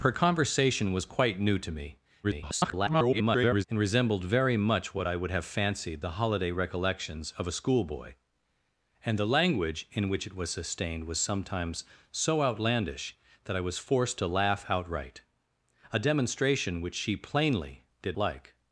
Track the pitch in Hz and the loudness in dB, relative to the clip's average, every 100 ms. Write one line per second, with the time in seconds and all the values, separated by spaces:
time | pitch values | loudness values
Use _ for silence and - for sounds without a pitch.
0 | 170 - 175 170 139 - 135 - 101 92 | 2 4 2 4 2 4 2 2 0 0
1 | - - 123 95 101 98 - 85 73 - | -2 2 2 2 2 2 -2 -8 -10 -14
2 | _ _ 104 80 71 - - 90 101 156 | _ _ -2 -2 -6 0 0 2 2 2
3 | 117 131 110 107 117 104 95 110 104 120 | 4 2 4 4 4 2 0 0 2 4
4 | 123 101 90 120 131 117 104 101 - 95 | 2 0 2 2 4 2 4 2 0 -4
5 | 87 87 87 90 - - 101 98 87 78 | -2 -2 0 -2 -2 0 0 -2 -6 -6
6 | 87 85 113 101 90 87 90 90 92 95 | -6 -2 0 2 0 0 -2 0 0 -2
7 | - 80 78 - 87 - - 127 80 69 | -6 -8 -10 -6 -4 -2 2 2 2 -6
8 | 62 - _ _ _ _ _ _ _ _ | -10 -18 _ _ _ _ _ _ _ _
9 | - 107 104 139 180 123 80 80 - 117 | -2 0 2 2 2 2 0 -4 -6 -2
10 | 98 95 101 95 82 - 85 - 87 82 | 0 -2 -4 -6 -6 -6 -8 -4 -4 -4
11 | 80 78 - 98 92 92 85 82 - - | -6 -4 -2 -2 -2 -4 -4 -6 -12 -20
12 | _ - - 160 139 104 110 120 87 - | _ -4 0 2 2 2 0 2 0 -6
13 | - - _ - - 92 90 85 - 131 | -12 -14 _ -18 -4 -2 -2 -4 0 2
14 | 123 - 92 92 101 101 - 92 85 80 | 2 0 0 2 2 0 0 -2 0 -6
15 | 67 - _ _ _ _ _ _ - 113 | -6 -16 _ _ _ _ _ _ -4 -2
16 | 127 151 123 - 135 139 - 87 87 - | 0 2 0 0 0 2 -2 -4 -4 -4
17 | - 98 - 143 156 110 69 65 _ _ | -4 -4 -2 0 2 0 -4 -14 _ _
18 | 98 87 101 67 - _ _ | -6 -2 -2 -2 -16 _ _